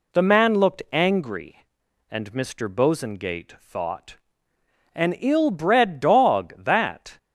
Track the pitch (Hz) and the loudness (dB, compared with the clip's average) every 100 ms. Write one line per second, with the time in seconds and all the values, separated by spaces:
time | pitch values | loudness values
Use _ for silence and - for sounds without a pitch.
0 | _ 175 185 208 226 208 196 - - 147 | _ 0 4 4 4 4 2 0 -4 0
1 | 180 196 127 95 76 _ _ _ _ _ | 2 0 -4 -10 -12 _ _ _ _ _
2 | _ 110 101 123 127 - 107 95 139 160 | _ -10 -6 -8 -8 -6 -8 0 0 0
3 | 117 98 92 85 87 - _ 95 85 90 | -6 -8 -6 -6 -10 -20 _ -8 -6 -8
4 | - - _ _ _ _ _ _ _ - | -14 -20 _ _ _ _ _ _ _ -4
5 | 170 180 254 311 302 175 165 247 226 143 | -4 -2 -2 0 0 -2 0 2 2 0
6 | 147 233 247 101 87 - 95 202 147 85 | 2 4 4 0 -4 -10 -2 -2 -2 -10
7 | - - _ | -20 -20 _